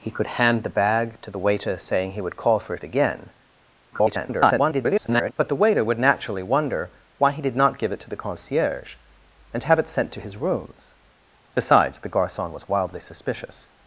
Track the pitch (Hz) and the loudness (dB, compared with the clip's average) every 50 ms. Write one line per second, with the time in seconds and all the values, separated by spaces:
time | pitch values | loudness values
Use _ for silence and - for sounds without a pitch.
0 | - 110 - - 107 - - - 123 120 117 117 113 95 - 107 101 104 110 117 | -8 -8 -2 -2 -2 -2 2 2 4 4 4 2 -2 -2 0 2 2 4 2 0
1 | 117 117 110 - - 110 101 98 90 101 104 101 - 110 95 90 - - 107 92 | 0 -4 -8 -14 -16 -10 -8 0 0 0 0 0 -2 -4 -6 -6 -4 -2 0 0
2 | 92 95 92 107 95 87 - - - 120 113 104 - - 90 80 - 78 98 131 | 0 -2 -4 -6 -6 -6 -8 0 2 2 2 2 0 -6 -8 -8 -8 -4 0 0
3 | 143 104 - - - - _ _ _ _ _ _ _ _ _ _ _ _ - - | 0 0 -2 -6 -12 -20 _ _ _ _ _ _ _ _ _ _ _ _ 0 2
4 | 104 110 - 98 - - 113 - - 120 - 117 139 156 151 139 113 131 190 - | 2 2 2 -2 -6 -4 0 4 4 4 4 4 2 2 2 0 0 2 0 0
5 | - - 117 120 - 120 - - 156 - 147 - 202 220 202 139 110 110 117 113 | 0 2 0 2 2 0 0 -2 0 0 2 4 4 4 4 2 2 2 2 4
6 | 123 139 113 - - - 104 95 92 98 123 147 156 131 101 80 87 90 - - | 4 4 4 2 -2 -6 -4 -4 0 2 2 2 2 0 -2 -4 -4 -6 -12 -20
7 | _ _ _ _ 139 139 139 151 151 135 117 127 139 135 - - 117 95 98 - | _ _ _ _ 2 2 2 0 -4 -2 2 4 2 2 2 0 -4 -4 -4 -6
8 | - - 104 - - 107 90 - - - 131 156 156 98 71 65 - - - - | -8 -12 -10 -8 -6 -8 -8 -8 -8 -2 -2 0 0 0 -2 -6 -10 -14 -20 -20
9 | _ _ - _ _ _ _ _ - - - 120 - 151 165 160 - - - 135 | _ _ -20 _ _ _ _ _ -18 -8 -8 -6 4 4 4 4 4 0 -2 -2
10 | 120 - - 104 - 104 98 107 139 185 170 101 76 - - - - - - _ | -2 -2 -6 -10 -10 -10 -8 -4 -2 -2 -2 -2 -4 -10 -18 -20 -20 -20 -20 _
11 | _ _ _ _ _ _ _ _ _ _ _ 123 - - 147 113 80 67 69 - | _ _ _ _ _ _ _ _ _ _ _ -4 4 6 6 6 6 4 -2 -8
12 | - 101 - 101 92 87 - - 92 85 80 73 - - 98 98 92 87 87 85 | -12 -2 0 0 0 0 -2 -6 -6 -6 -6 -12 -4 -2 0 0 0 -2 -6 -12
13 | - - 107 - - 139 110 - - - - - - _ _ _ _ | -14 -12 -16 -8 -6 -6 -6 -6 -10 -14 -14 -16 -18 _ _ _ _